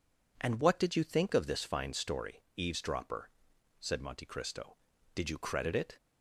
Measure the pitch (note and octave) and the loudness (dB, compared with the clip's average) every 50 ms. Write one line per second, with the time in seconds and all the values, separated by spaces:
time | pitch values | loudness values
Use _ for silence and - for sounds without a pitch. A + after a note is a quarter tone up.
0 | _ _ _ _ _ _ _ - - B2 A2+ A2+ C#3+ E3+ F#3 - F#3+ F3 - E3 | _ _ _ _ _ _ _ -4 0 0 0 6 4 4 6 6 2 2 4 0
1 | D#3+ - - D#3 F3+ - - B2 E2 C#2+ C#2 - - - - C#2 C2+ C#2 C2 - | 0 4 2 2 2 6 4 2 4 2 -4 -4 -2 -2 -2 -2 -2 -2 -4 -4
2 | - - D2+ C2 A1+ - - - _ _ _ - F2+ F2 E2 - - - C#2+ B1 | -2 -2 -2 -2 -2 -6 -10 -16 _ _ _ -2 -2 -2 -2 -2 -2 -2 -2 -2
3 | A#1+ _ B1 G#1+ - - _ _ - - _ _ _ _ _ _ - - - C2 | -2 _ -6 -6 -6 -12 _ _ -20 -20 _ _ _ _ _ _ -4 -2 -2 -2
4 | C2+ C#2 B1+ - - - - C2+ B1+ - - - - - - _ _ _ _ _ | -2 -6 -6 -6 -10 -8 -6 -6 -6 -6 -6 -8 -10 -12 -14 _ _ _ _ _
5 | _ - _ - F2 - D#2+ - - - - C#2 C2 E2 F2 B2 D#3+ - - - | _ -8 _ -2 -2 -2 -2 -4 -4 -2 0 2 2 2 2 2 0 -2 -10 -20
6 | _ _ _ _ | _ _ _ _